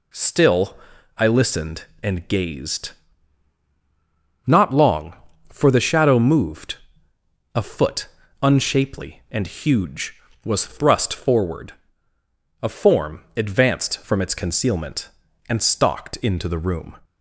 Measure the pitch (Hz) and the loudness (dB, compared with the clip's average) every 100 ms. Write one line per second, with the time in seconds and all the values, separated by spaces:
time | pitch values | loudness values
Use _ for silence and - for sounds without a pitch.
0 | _ - - - 156 90 98 - - - | _ -8 -4 2 4 4 0 -6 -20 -20
1 | _ - 113 120 120 - 80 80 - _ | _ 0 2 4 2 -2 -8 -12 -16 _
2 | 104 90 87 101 87 71 71 - - - | -6 -4 -2 -2 -2 -6 -10 -10 -12 -20
3 | _ _ _ _ _ _ _ _ _ _ | _ _ _ _ _ _ _ _ _ _
4 | _ _ _ _ - 151 202 135 143 78 | _ _ _ _ 2 4 4 4 4 2
5 | 80 - - _ - - 143 123 - 165 | -6 -20 -20 _ -20 2 4 4 2 2
6 | 156 123 120 156 80 78 - - - _ | 4 4 4 2 0 -8 -14 -16 -18 _
7 | _ _ _ _ _ 117 - - 143 - | _ _ _ _ _ -6 -6 -2 -2 -2
8 | - _ _ _ 139 139 - 139 135 - | -12 _ _ _ 2 2 2 -2 -2 -6
9 | 73 - _ 110 90 - 151 123 85 76 | -14 -16 _ -6 -6 -4 0 0 0 -8
10 | - - _ _ - 101 - - 147 107 | -12 -14 _ _ -4 -4 -4 -2 2 2
11 | - - - 120 90 71 - - _ _ | 0 -4 0 0 0 -6 -14 -20 _ _
12 | _ _ _ _ _ _ 117 - 208 127 | _ _ _ _ _ _ -8 2 2 2
13 | 76 76 _ - 107 95 127 85 - - | -2 -12 _ -6 -2 2 2 0 -6 -10
14 | - 98 92 - 90 - 131 92 76 - | -4 -2 -2 -4 -4 -2 -2 -2 -6 -12
15 | - _ _ _ - 117 - - 113 - | -14 _ _ _ -6 -2 -2 0 0 -2
16 | - - 120 90 85 82 87 82 - - | -12 -6 -2 -2 -4 -4 -4 -6 -8 -20
17 | _ _ | _ _